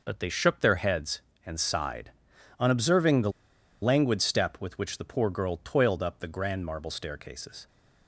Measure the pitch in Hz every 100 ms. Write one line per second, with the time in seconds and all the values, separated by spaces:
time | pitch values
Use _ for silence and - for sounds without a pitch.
0 | - 113 90 - 175 - 113 90 101 85
1 | 73 - _ _ - 82 - 82 71 60
2 | - _ _ _ - - 127 123 117 180
3 | 165 139 104 - _ _ _ _ 113 139
4 | 139 104 - - 87 - 92 - 98 -
5 | - - 110 92 92 85 - 143 120 87
6 | 87 - 85 90 98 95 82 78 78 -
7 | 80 73 - - - - - _ _ _